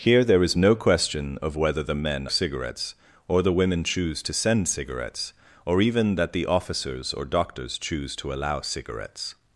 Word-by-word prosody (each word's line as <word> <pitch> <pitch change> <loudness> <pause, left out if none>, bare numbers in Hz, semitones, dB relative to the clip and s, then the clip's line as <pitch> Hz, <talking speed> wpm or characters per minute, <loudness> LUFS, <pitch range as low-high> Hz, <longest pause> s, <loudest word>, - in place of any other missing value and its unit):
Here 120 +2 +7
there 90 -7 +6
is 90 - +3
no 95 +5 +7
question 75 -10 +1
of 80 -1 -4
whether 75 -1 0
the - - -3
men 75 -2 -3
cigarettes, - - -2 0.3
or 90 0 +4
the 95 - +3
women 90 -2 +2
choose 85 -4 -1
to - - -4
send 110 -6 +2
cigarettes, 60 -1 -3 0.3
or 90 +3 +3
even 115 -2 +3
that 85 -2 0
the 90 -3 -2
officers 70 -8 -1
or - - -7
doctors 60 -2 -3
choose 70 -6 -5
to 70 - -6
allow 70 +1 -3
cigarettes. - - -7
85 Hz, 175 wpm, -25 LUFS, 70-95 Hz, 0.3 s, Here